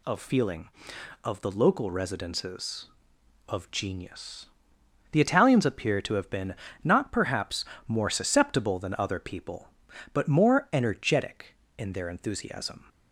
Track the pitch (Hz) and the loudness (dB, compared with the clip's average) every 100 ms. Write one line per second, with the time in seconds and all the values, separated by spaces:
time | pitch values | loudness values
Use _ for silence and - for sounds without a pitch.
0 | - 107 - 131 107 82 82 _ - - | -6 -8 -2 0 0 -4 -12 _ -18 -16
1 | - - 117 101 101 98 147 190 107 90 | -16 -10 -8 -4 -4 4 4 4 -4 -4
2 | 92 92 87 90 92 90 - - - _ | -4 -6 -6 -6 -8 -10 -10 -10 -16 _
3 | _ _ _ _ - 101 - - 98 92 | _ _ _ _ -6 -6 -4 -6 -6 -8
4 | 90 - - - - _ _ _ _ _ | -10 -14 -16 -16 -20 _ _ _ _ _
5 | _ 156 147 175 247 247 147 - 110 101 | _ 2 4 8 8 8 6 0 0 0
6 | - 104 92 98 95 - - - 151 226 | 0 -2 -2 -6 -6 -10 -16 -6 2 2
7 | 277 247 160 127 101 - - - - 113 | 2 0 0 0 -2 -6 -8 -16 -4 0
8 | 104 - - 277 277 135 104 92 95 98 | 0 -2 2 2 4 0 0 -2 -4 -2
9 | 98 90 - 92 - 87 - _ _ - | -2 -4 -6 -10 -10 -12 -14 _ _ -20
10 | - 143 151 147 226 262 - 143 117 95 | -4 -2 2 6 6 4 2 -2 0 -2
11 | - 143 - - - _ _ - 101 92 | 0 0 0 -14 -20 _ _ -10 -8 -6
12 | 87 87 110 98 - - - - - _ | -6 -6 -6 -8 -10 -10 -10 -12 -20 _
13 | _ | _